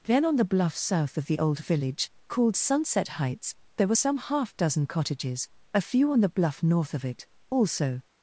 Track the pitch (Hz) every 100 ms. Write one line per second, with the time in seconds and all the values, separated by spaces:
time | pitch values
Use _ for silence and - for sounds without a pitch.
0 | - 254 330 285 196 185 175 - - 175
1 | 147 - 143 156 156 147 - 156 135 135
2 | - - - - 233 196 - 277 311 208
3 | - - 131 - - - - - 196 220
4 | 277 285 - 285 240 - 165 151 143 165
5 | 147 143 131 123 - - - 202 - 247
6 | 294 269 196 190 165 - 165 170 156 139
7 | 131 123 - - _ 262 196 - 139 127
8 | _ _